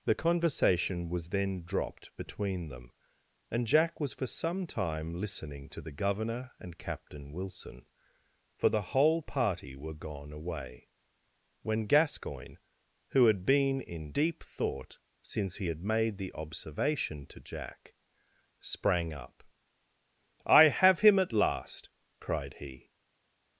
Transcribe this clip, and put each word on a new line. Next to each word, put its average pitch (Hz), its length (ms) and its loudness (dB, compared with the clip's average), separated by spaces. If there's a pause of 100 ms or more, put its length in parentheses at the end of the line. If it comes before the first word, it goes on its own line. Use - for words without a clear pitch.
The 113 100 4
conversation 107 920 2
was 85 200 -2
then 98 340 0
dropped 85 540 -4
between 92 520 -4
them, 62 220 -10 (600)
and 117 160 0
Jack 156 320 2
was 143 140 -2
for - 120 -2
some 175 400 -2
time 82 500 -2
listening 73 540 -4
to - 120 -8
the 76 100 -8
Governor 107 680 -2
and 90 200 -10
Captain 73 520 -8
Wilson, 78 540 -6 (720)
for 113 140 4
the 104 240 0
whole 156 280 4
party 95 540 -2
were 76 180 -6
gone 76 380 -6
away, 76 580 -6 (720)
when 110 240 0
Gascoigne, 80 720 0 (540)
who 127 180 6
had 98 180 2
been 135 340 2
in 78 340 -6
deep 151 360 -2
thought 69 540 -4 (240)
since 98 340 -2
he 90 140 -2
had 82 160 -2
made 110 340 0
the 98 160 -4
observation 80 960 -4
to - 120 -14
Jack, - 540 -10 (680)
sprang 85 540 0
up. 64 300 -12 (1000)
"I 151 260 8
have 185 320 4
him 202 180 6
at 185 120 -2
last!" 78 580 0 (300)
cried 73 340 -2
he. 67 400 -12 (680)